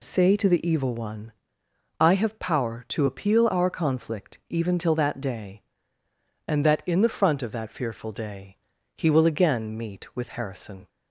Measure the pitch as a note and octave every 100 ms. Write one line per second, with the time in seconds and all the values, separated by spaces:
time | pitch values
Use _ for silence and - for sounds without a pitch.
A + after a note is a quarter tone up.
0 | - - F3+ G3+ G3 F3 F3 D#3 C3 A#2
1 | A2 G#2+ A2+ _ _ _ _ _ _ _
2 | E3 F#3 G#3+ _ - D#3 A#2+ A#2 - -
3 | C#3 - G#3 A3 A#3 F3+ F3+ - D#3 C3
4 | - G#2+ - - _ E3+ E3 F3+ E3+ D#3+
5 | D3 - C3+ A#2 G2+ G2 _ _ _ _
6 | _ _ _ _ - D3+ D3 D3+ - F3
7 | A3+ - F#3 C#3+ A2+ A2+ A2+ - A#2+ G#2+
8 | A2 G#2+ G#2+ G2 G2 _ _ _ _ _
9 | D#3+ D3+ D#3+ D3+ F3 A#2+ A2 A2 A2+ G2
10 | - - B2 - G#2 F#2 - F#2+ F#2+ _
11 | _